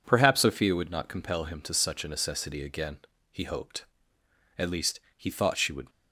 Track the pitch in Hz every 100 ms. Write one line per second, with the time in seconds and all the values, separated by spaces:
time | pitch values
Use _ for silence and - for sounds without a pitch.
0 | - 120 139 135 117 - 101 87 85 85
1 | - 92 - 87 80 80 - 82 - 78
2 | 78 76 - 73 - 71 69 - 76 71
3 | - _ _ - 85 - - - - _
4 | _ _ _ _ _ - 90 87 80 -
5 | _ _ - - 98 - - 69 65 _
6 | _